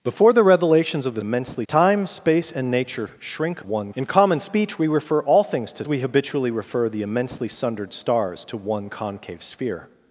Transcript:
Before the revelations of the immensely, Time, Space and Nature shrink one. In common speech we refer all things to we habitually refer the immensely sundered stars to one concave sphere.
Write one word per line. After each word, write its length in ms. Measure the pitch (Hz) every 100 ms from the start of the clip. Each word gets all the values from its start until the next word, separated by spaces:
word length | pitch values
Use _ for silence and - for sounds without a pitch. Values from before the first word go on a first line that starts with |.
Before 300 | - - 214
the 100 | 240
revelations 640 | 196 180 165 160 165 156
of 80 | 127
the 80 | 110
immensely, 480 | 104 120 123 - 110
Time, 380 | 151 185 208
Space 460 | 190 - - 160 165
and 180 | 143 127
Nature 400 | 123 127 - 104 -
shrink 500 | - - 156 175
one. 320 | 95 107 101 113
In 80 |
common 340 | 135 196 202 156
speech 400 | - 208 208 -
we 80 | 156
refer 340 | 151 147 151
all 200 | 139 175
things 300 | 202 143 107
to 100 | -
we 140 | 139 143
habitually 520 | 127 139 135 147 123
refer 380 | 113 98 123 117
the 120 | 107
immensely 480 | 101 117 123 - 110
sundered 440 | - 123 107 98
stars 520 | - - 117 98 85
to 120 | - 110
one 320 | 98 107 101
concave 540 | - 107 98 - 85
sphere. 460 | - - 127 87 - _ _